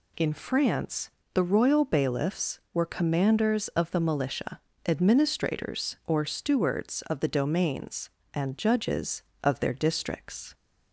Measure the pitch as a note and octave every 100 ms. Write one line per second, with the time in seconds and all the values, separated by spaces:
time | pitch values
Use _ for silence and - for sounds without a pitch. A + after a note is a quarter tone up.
0 | _ - D#3 D3+ - C4 C4+ C3+ - -
1 | - _ _ - F3 G#3 B3+ D4+ C4+ D3+
2 | C3+ B2 D#3 - - - _ E3+ E3 -
3 | E3+ E3 G3+ A3 A3 G#3+ - - E3+ F3
4 | E3 D3 C3 - - - _ _ - D3+
5 | F#3 B3 D4+ - - - - - - -
6 | - D#3 D3 - - C#4+ D#3 - - -
7 | - D3+ D3 C#3+ C#3 E3+ E3+ C3+ - -
8 | - _ _ D3 C#3 C3+ G#3+ A#3+ - -
9 | - - _ _ C#3+ C3+ C3+ B2+ D#3 -
10 | - - - - - - _ _ _